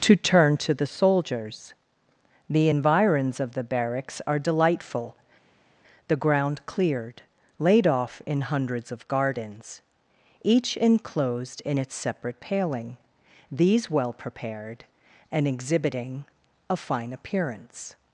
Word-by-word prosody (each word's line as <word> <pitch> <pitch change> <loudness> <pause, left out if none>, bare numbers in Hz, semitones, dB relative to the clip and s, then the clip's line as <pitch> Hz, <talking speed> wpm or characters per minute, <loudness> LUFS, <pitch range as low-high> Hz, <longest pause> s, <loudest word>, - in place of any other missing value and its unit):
To 215 - +9
turn 165 -5 +6
to 155 - 0
the 145 0 -2
soldiers: 140 - 0 0.7
the 155 +1 +4
environs 150 - +3
of 130 -3 -3
the 130 -2 -4
barracks 120 +2 -4
are 150 0 +1
delightful, 160 -6 0 0.9
the 160 - +2
ground 145 0 +1
cleared, 130 - -2 0.4
laid 190 +7 +5
off 125 -6 0
in 145 -2 -1
hundreds 130 -5 -3
of 120 -2 -11
gardens, 120 -6 -3 0.6
each 240 +5 +3
enclosed 140 - 0
in 145 -1 -1
its 135 0 -5
separate 120 0 -6
paling; 130 -12 -4 0.5
these 185 - +3
well 135 -6 0
prepared, 115 -3 -11 0.5
and 150 -2 +1
exhibiting, 130 -1 -3 0.4
a 185 - 0
fine 125 -8 -5
appearance. 130 - -6
140 Hz, 115 wpm, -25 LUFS, 125-160 Hz, 0.9 s, To